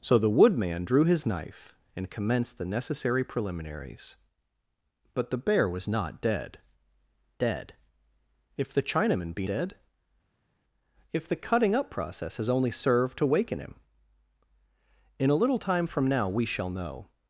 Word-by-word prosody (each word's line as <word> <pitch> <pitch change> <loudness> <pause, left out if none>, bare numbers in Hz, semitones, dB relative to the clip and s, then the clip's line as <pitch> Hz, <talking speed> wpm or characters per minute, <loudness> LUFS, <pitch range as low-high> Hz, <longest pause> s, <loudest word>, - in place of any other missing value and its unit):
So 125 - +5
the 110 -1 +3
woodman 95 - +5
drew 135 - +5
his 170 -5 +3
knife 90 -8 -6 0.2
and 95 0 -7
commenced 120 +3 -1
the 90 - -5
necessary 130 - -1
preliminaries. 80 - -7 1.0
But 125 -1 -3
the 125 - -2
bear 130 - +2
was 90 +3 -6
not 110 0 -3
dead - - -2 0.8
dead. - - -2 0.8
If - - -4
the - - +2
Chinaman 85 -2 0
be 95 -2 -4
dead? 175 - -3 1.4
If - - -3
the - - 0
cutting 230 -3 +2
up 275 +3 0
process - - -6
has 110 -1 -3
only 125 0 +2
served 125 +1 +2
to 150 - +3
waken 205 - +1
him? - - -12 1.4
In 135 +1 +3
a 145 - +5
little 245 - +3
time 180 -4 0
from 140 -5 0
now 130 -8 +1
we 115 +4 0
shall 95 -4 -3
know. 85 -8 -8
120 Hz, 150 wpm, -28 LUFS, 95-145 Hz, 1.4 s, So